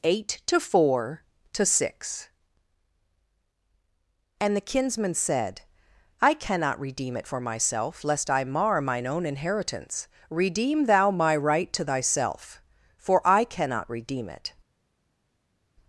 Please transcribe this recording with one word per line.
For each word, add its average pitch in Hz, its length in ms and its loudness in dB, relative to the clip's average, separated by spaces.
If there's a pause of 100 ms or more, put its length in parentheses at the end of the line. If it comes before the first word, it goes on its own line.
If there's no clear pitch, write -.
Eight 196 440 0
to 349 120 4
four 139 640 2 (300)
to 208 100 0
six - 680 -2 (2000)
And 208 180 2
the 202 100 -4
kinsman 240 460 0
said, 117 480 -2 (600)
I 294 140 6
cannot 170 440 -2
redeem 131 380 -6
it - 100 -8
for 127 160 -6
myself, 117 640 -4
lest 147 240 0
I 135 160 0
mar 160 380 0
mine 123 240 -2
own 165 180 -2
inheritance: 147 840 -6 (220)
redeem 214 580 0
thou 196 260 6
my 160 240 2
right 151 380 0
to 170 100 -4
thyself; 131 760 -2 (360)
for 185 280 2
I 202 200 6
cannot 131 440 -4
redeem 117 400 -6
it. - 260 -16 (1300)